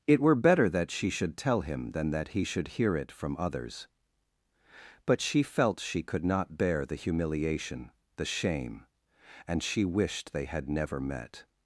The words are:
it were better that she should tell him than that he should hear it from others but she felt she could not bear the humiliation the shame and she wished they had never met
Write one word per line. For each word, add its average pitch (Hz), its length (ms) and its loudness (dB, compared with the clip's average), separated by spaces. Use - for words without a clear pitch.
it 147 120 8
were 147 160 6
better 131 340 6
that 87 200 0
she - 200 -2
should 87 280 -2
tell 120 240 2
him 67 300 -4
than 78 200 0
that 78 180 -2
he 98 140 -2
should - 360 -4
hear 107 160 2
it 69 160 -4
from 73 260 -6
others 67 500 -6
but 127 160 2
she - 220 2
felt 120 360 0
she - 240 -4
could 82 220 -4
not 92 320 0
bear 82 280 2
the 76 100 -6
humiliation 80 960 -2
the 80 100 -4
shame 64 600 -4
and 85 140 0
she - 240 0
wished 90 480 -2
they 71 120 -2
had 73 220 -4
never 76 320 -2
met 67 460 -6